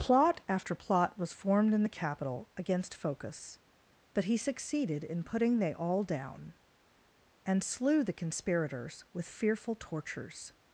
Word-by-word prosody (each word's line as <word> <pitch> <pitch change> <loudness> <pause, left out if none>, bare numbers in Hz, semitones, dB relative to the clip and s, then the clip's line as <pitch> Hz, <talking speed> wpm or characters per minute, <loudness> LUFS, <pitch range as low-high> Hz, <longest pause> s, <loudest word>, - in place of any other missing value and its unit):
Plot 285 +7 +6
after 190 -2 0
plot 175 +3 +2
was 170 -2 -3
formed 205 +2 +4
in 210 - +5
the 215 - +1
capital 145 -6 -4
against 185 0 -1
Phocas, - - -7 0.6
but 200 - +2
he 230 +4 +3
succeeded 250 - -2
in 165 +2 -4
putting 230 +3 +3
they 165 -7 +1
all 180 +5 0
down, 135 - -6 0.9
and 190 0 +3
slew 290 +8 +3
the 185 -9 -2
conspirators 165 -6 -2
with 175 -1 -6
fearful 220 +1 0
tortures. 155 -2 -8
185 Hz, 140 wpm, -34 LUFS, 165-220 Hz, 0.9 s, Plot